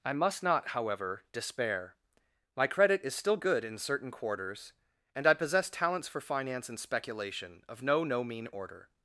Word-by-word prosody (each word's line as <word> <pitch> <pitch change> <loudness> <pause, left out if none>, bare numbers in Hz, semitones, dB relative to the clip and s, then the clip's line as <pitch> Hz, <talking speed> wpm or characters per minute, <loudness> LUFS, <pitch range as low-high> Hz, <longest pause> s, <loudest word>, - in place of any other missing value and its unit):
I 130 - -1
must 190 +7 +1
not, 175 -2 +3
however, 100 -5 -3
despair: - - -3 0.6
my - - +4
credit 195 0 +6
is 135 -1 -3
still 205 +10 +2
good 185 - +1
in 110 -1 -9
certain 135 +1 -2
quarters; 100 -3 -6 0.4
and 135 - -4
I 155 - +11
possess 180 +4 +2
talents 170 -1 0
for 150 - -6
finance 130 -3 -3
and 115 - -9
speculation 100 -5 -5
of 115 +2 -14
no 145 +4 +4
no 125 -5 0
mean 115 -1 -8
order." 95 -1 -12
130 Hz, 170 wpm, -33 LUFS, 110-165 Hz, 0.6 s, I